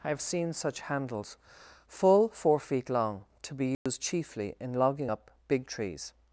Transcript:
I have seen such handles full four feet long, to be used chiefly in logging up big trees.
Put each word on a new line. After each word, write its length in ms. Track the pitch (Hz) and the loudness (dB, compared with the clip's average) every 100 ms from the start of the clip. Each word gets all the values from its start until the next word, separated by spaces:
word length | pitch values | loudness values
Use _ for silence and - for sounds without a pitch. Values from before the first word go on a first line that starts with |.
I 60 | 151 | -4
have 120 | 147 | -4
seen 320 | - 175 170 | -4 -2 -2
such 260 | 156 151 - | -2 -6 -6
handles 560 | - 143 131 110 104 - _ - - - _ | -4 -4 -2 -6 -8 -16 _ -20 -20 -20 _
full 420 | - 190 196 226 | 2 6 8 6
four 300 | - 165 151 | 2 4 4
feet 300 | - 135 123 | 2 -4 0
long, 360 | 123 110 98 101 _ | 0 0 -4 -14 _
to 100 | - | -14
be 140 | 135 131 | -4 -2
used 340 | 135 131 123 | -2 -4 -6
chiefly 540 | - 175 156 110 101 - | -4 -4 -4 -6 -6 -6
in 140 | 127 | -4
logging 380 | 123 131 139 127 | 2 2 2 -4
up 200 | 107 - _ - | -4 -8 _ 0
big 180 | 135 131 | 0 0
trees. 460 | - 101 76 - _ _ | -6 -6 -6 -14 _ _